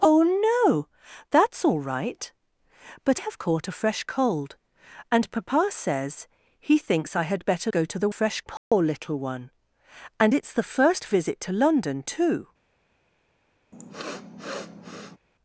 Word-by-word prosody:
"Oh, 315 Hz, -3 st, +7 dB
no! 435 Hz, +7 st, +3 dB, 0.4 s
that's 355 Hz, +11 st, +4 dB
all 300 Hz, -, +3 dB
right. 135 Hz, -, -5 dB, 0.7 s
But 270 Hz, -2 st, +2 dB
have 430 Hz, -, -7 dB
caught 165 Hz, 0 st, -1 dB
a -, -, -5 dB
fresh 220 Hz, +2 st, -1 dB
cold, 205 Hz, -, -2 dB, 0.5 s
and 230 Hz, -1 st, +3 dB
papa 290 Hz, -, +1 dB
says 140 Hz, -, -4 dB, 0.3 s
he 300 Hz, +1 st, +4 dB
thinks 180 Hz, -, -2 dB
I 170 Hz, -, +2 dB
had 185 Hz, +2 st, -3 dB
better 190 Hz, +3 st, 0 dB
go 170 Hz, -4 st, +1 dB
to 190 Hz, -, -7 dB
the 205 Hz, -, +2 dB
fresh." 220 Hz, +1 st, -1 dB
"Poor 215 Hz, -7 st, 0 dB
little 155 Hz, -1 st, -2 dB
one! 130 Hz, -1 st, -8 dB, 0.7 s
And 220 Hz, +4 st, +6 dB
it's 285 Hz, -, 0 dB
the 230 Hz, -, +1 dB
first 305 Hz, +10 st, +3 dB
visit 190 Hz, -6 st, -1 dB
to 185 Hz, -, -5 dB
London 215 Hz, -, +2 dB
too!" 330 Hz, -, -1 dB
220 Hz, 130 wpm, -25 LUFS, -, 0.7 s, Oh